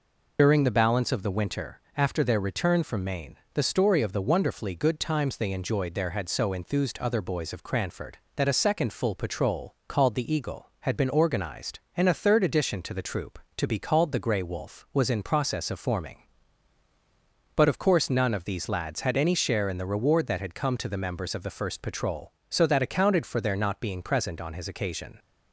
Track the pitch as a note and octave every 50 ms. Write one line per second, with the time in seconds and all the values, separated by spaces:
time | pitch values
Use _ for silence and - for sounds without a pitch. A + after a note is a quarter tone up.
0 | _ _ _ _ _ _ _ - C#3+ C#3+ D3+ D3+ C#3 C3 G2+ A#2+ A2+ A2+ A#2+ B2+
1 | B2 - C3 G2+ F#2 G#2 F#2 G#2 G#2 G2+ - F2+ D#2+ - - _ _ _ _ -
2 | C#3+ C#3 - - C#3 A#2 A#2 G#2 F#2+ G2 - - - F3 F3 F3 D#3 - - G2+
3 | F#2 F#2+ F#2+ F2 D#2 - - _ _ _ _ - C3+ - - - F#3+ G#3 G3 D#3
4 | A2+ G2 F#2+ G#2 F#2+ A2 D#3+ F#3+ F#3 C3+ - - A#2 G2+ F2+ E2 - D#3 D#3+ -
5 | - - D#3 D3+ D3 C#3 - - A2+ G2 F#2+ F#2+ F#2 - A2+ G2+ F#2 F2 E2+ G2+
6 | F#2 F2 E2+ G#2+ F#2+ - - - A#2+ G2+ F#2+ F2+ F2 _ - C#3+ C#3+ B2+ - -
7 | B2+ A#2+ A#2+ A2 F2 - F#2 E2+ E2 - - F2 _ - - A#2+ G2+ F2 - -
8 | D#2 - - - _ _ _ - C#3 C3+ B2+ - - G#3 G#3 - D3+ A2 - -
9 | - A2+ F#2+ - - G#2 - - C#3+ A#2 F2+ D2 C2+ - _ _ _ _ - D3+
10 | C3+ B2+ G#2 B2+ A#2+ - D#3 D3+ - - - - - _ _ _ - C#3 A#2 -
11 | C3+ C3 C3 D3+ E3 D#3+ C3 G#2 F2 D#2 - - - - - - _ _ _ -
12 | F#3 F#3+ E3 - - G#3 G#3+ A3+ G3+ D3 B2 D#3 C#3 - - F#2 E2+ - G2 F#2
13 | - - - G2+ D2+ - _ - - _ _ - C#3 G2+ A#2 G2+ - - D#3+ D#3
14 | E3+ D#3 C3+ A#2 - A#2 G#2+ G2 F2+ E2+ F2 D#2+ C#2+ - - - - _ _ C#3
15 | B2 G#2+ A#2+ G#2+ - - D#3 D3+ C#3 - - F2 - - G2+ - - B2+ A2+ F#2+
16 | E2 - - - _ _ _ _ _ _ _ _ _ _ _ _ _ _ _ _
17 | _ _ _ _ _ _ _ _ _ _ _ - D3+ D3 C#3 - - G3 F#3 E3
18 | - - C3 B2+ B2+ B2 A2 F#2 F2 - G2 F2 - - G#2 F2+ E2 D#2+ D#2 -
19 | - C3 B2 C3+ D3 E3+ F3+ - - - A#2+ G#2+ G2+ G2 F#2 F2+ F#2 F#2 G2+ G#2
20 | A2+ C#3+ D#3+ E3 D3+ A#2+ G2+ F2 G2+ F2+ - - - C3+ B2+ B2 - G#2+ G2 F#2+
21 | F#2+ F#2 F2+ F2 F#2 F2 - F#2+ F2+ G2 - - G#2+ F#2 - - - A2 - -
22 | - G2+ E2 C#2+ - - _ _ _ _ - - E3+ C#3 D3 C3+ B2+ - - -
23 | F#3+ G3+ G3 E3+ B2+ - - A#2+ G2+ A2 G2 G2 G#2+ G2+ G2 _ - G#2 F#2+ F#2
24 | - - C#3+ B2 - F#2+ E2+ E2 E2+ E2 E2 F2+ E2+ G2 F2+ - A2+ F#2 E2 -
25 | D#2+ - - - _ _ _ _ _ _